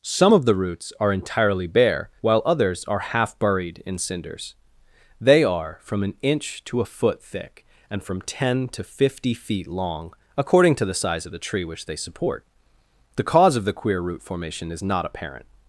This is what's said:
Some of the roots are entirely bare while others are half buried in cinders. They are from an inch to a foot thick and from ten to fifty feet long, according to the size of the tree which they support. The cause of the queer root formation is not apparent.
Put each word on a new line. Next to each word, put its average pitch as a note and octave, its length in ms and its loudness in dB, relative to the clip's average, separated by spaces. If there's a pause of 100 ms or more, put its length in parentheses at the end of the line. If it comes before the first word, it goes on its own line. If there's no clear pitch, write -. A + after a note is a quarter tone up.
Some G3 300 4
of E3 140 6
the A2 100 6
roots F#2 420 -6
are G#2 140 4
entirely F#2+ 560 0
bare G2 420 2 (120)
while A2 240 4
others B2 420 0
are G2+ 240 -4
half A2+ 260 0
buried F#2+ 480 -2
in F#2 120 -6
cinders. - 580 -10 (640)
They C#3+ 240 8
are D#2+ 400 -2
from G2+ 200 -2
an G2+ 180 -2
inch D3 440 -2
to A#2+ 140 -4
a A#2 60 0
foot - 360 -2
thick - 460 -14 (240)
and G2+ 140 -6
from F#2 180 -6
ten B2+ 480 -2
to - 140 -10
fifty C3+ 500 -2
feet G2 340 -6
long, E2 440 -6 (260)
according E3+ 380 4
to A2 100 -2
the F#2 80 -4
size E2+ 320 -4
of E2+ 80 -14
the E2+ 80 -12
tree F#2+ 240 -6
which E2 220 -10
they D#2 100 -10
support. - 500 -8 (720)
The A#2+ 80 -2
cause E3 320 4
of G#2+ 100 -2
the G2 80 -2
queer G2 280 -2
root F2 200 -6
formation E2+ 520 -10
is E2+ 100 -10
not F#2+ 220 -2
apparent. C#2 420 -12 (220)